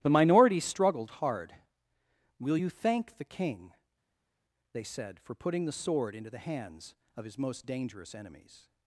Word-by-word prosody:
The 145 - +3
minority 170 +7 +9
struggled 180 - +1
hard. - - -4 0.9
"Will 145 +5 0
you 180 +3 0
thank 225 +5 -2
the 145 - -10
King," 115 - -7 1.0
they - - -8
said, - - -10
"for - - -13
putting 175 -1 -3
the 150 - -4
sword 130 - -2
into 110 0 -12
the - - -13
hands 110 - -10 0.2
of 115 - -10
his 110 -2 -15
most 130 -2 -5
dangerous 125 -10 -8
enemies? 100 - -18
140 Hz, 155 wpm, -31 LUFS, 110-175 Hz, 1.0 s, minority